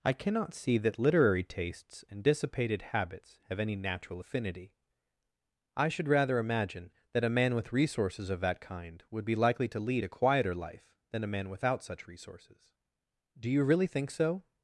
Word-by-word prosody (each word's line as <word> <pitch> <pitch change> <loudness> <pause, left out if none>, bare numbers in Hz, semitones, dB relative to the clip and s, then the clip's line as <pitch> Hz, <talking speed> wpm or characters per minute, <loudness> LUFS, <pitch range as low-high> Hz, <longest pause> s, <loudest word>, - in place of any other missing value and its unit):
I 130 - +3
cannot 200 - -2
see 120 -3 +2
that 110 0 0
literary 115 - +6
tastes 85 -1 -8
and 100 0 -12
dissipated 135 -8 +1
habits - - -5
have 95 - -5
any 110 -1 -1
natural 95 -2 -5
affinity. 95 -3 -7 1.0
I 145 +3 +2
should 155 - -3
rather 140 -3 +4
imagine 105 -6 -2 0.2
that 120 -1 +2
a 115 0 +1
man 125 0 +4
with 115 0 -3
resources 105 - 0
of 95 - -2
that 90 -1 -1
kind 85 -1 -13
would 110 -2 -6
be 115 - +1
likely 120 +2 +3
to 110 0 -6
lead 120 0 0
a 95 - -4
quieter 125 -3 +3
life 85 -1 -11
than 115 -1 -4
a 105 -1 -4
man 95 -1 -4
without 125 +7 -1
such - - -11
resources." 85 +1 -19 0.7
"Do 115 - -5
you 140 +2 +4
really 165 +7 +5
think 140 -5 -3
so? 165 +3 0
115 Hz, 180 wpm, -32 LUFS, 95-135 Hz, 1.0 s, literary